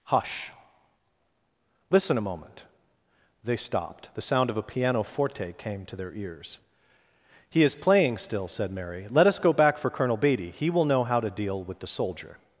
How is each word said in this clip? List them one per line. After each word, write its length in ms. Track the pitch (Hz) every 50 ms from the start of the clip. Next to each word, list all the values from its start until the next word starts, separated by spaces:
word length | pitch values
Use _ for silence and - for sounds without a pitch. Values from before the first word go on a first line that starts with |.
| _
Hush. 460 | - 143 123 - - - - - - - - - _ _ _ _ _ _ _ _ _ _ _ _ _ _ _ _ _ _ _ _ _ _ _ _ _
Listen 280 | 180 196 - - 147
a 60 | 117 104
moment." 420 | 98 90 80 76 - - - - _ _ _ _ _ _ _ _ _ _ _ _ _ _ _ -
They 140 | 113 120
stopped. 520 | 107 - - - 95 82 80 - - - - _
The 60 | -
sound 280 | - - 143 127 127 120
of 80 | 107
a 60 | 107 101
pianoforte 920 | - - 131 127 127 123 113 104 - - - 143 135 - - 98 87 85
came 280 | - - 110 104 98 95
to 100 | - -
their 180 | 92 92 90 76
ears. 460 | 104 101 90 82 76 71 - - - _ _ _ _ _ _ _ _ _ _ _ _ _ _ _ - _ _
He 140 | - 160 156
is 120 | 139 -
playing 420 | - - 185 196 202 170 127 117
still,' 300 | 98 - - 117 101 95
said 240 | 87 - - 104 92
Mary. 360 | 98 95 90 87 87 92 98 107
Let 180 | 123 147 175
us 120 | 202 190 -
go 140 | - 170 156
back 240 | - 151 151 147
for 120 | - - 127
Colonel 280 | - - 135 123 117
Beatty. 340 | 107 127 147 135 104 90 87
He 180 | - - 147 165
will 160 | 170 175 160
know 180 | 147 135 131 120
how 160 | 120 123 120
to 100 | 113 104
deal 340 | 95 104 104 98 95 95 92
with 160 | 90 92 _
the 80 | -
soldier." 500 | - - - 120 92 90 - - 90 85 - _ _ _ _